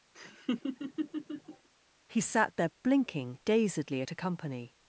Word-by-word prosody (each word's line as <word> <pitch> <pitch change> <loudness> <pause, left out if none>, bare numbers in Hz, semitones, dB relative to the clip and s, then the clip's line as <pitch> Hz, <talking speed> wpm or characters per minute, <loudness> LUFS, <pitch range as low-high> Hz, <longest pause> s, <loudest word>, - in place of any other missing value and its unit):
He 225 - +1
sat 220 +1 +4
there 170 -5 +2
blinking 165 - +2
dazedly 170 -12 +3
at 130 - -3
a 170 - -7
company. 155 -9 -5
170 Hz, 100 wpm, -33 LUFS, 135-215 Hz, -, sat